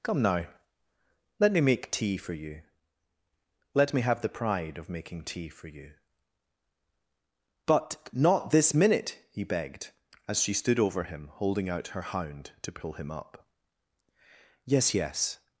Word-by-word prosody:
Come - - 0
now. - - +1 0.9
Let 210 -1 +6
me 175 -5 +4
make 130 -4 +2
tea 100 -3 -1
for 90 - -9
you. 75 -1 -11 1.1
Let 140 +1 +4
me 135 - +2
have 120 -1 +1
the 110 - -1
pride 95 -10 -3
of 80 - -13
making 85 -1 -10
tea 85 -3 -8
for 80 - -17
you." 75 -1 -17 1.7
"But - - +1
not 170 +9 +3
this 155 0 +7
minute!" 195 +8 +4
he - - -6
begged, - - -6 0.4
as - - +2
she 100 - +2
stood 120 +4 +2
over 95 -4 +1
him 80 -4 -12
holding 100 +4 -2
out 85 -1 -5
her - - -7
hound 75 -6 -7
to - - -6
pull 80 - -10
him 75 -1 -10
up. 80 - -13 1.2
"Yes, 135 -1 +4
yes. - - -1
95 Hz, 150 wpm, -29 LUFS, 80-125 Hz, 1.7 s, this